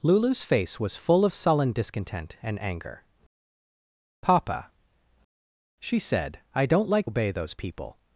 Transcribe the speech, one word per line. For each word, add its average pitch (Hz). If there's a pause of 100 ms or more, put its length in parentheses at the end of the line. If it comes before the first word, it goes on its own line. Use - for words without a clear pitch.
Lulu's 220
face 104
was 104
full 180
of 202
sullen 147
discontent 92
and 107
anger. 87 (1160)
"Papa," - (1080)
she -
said, - (160)
"I 135
don't 185
like 208
obey 107
those 82
people." 78 (180)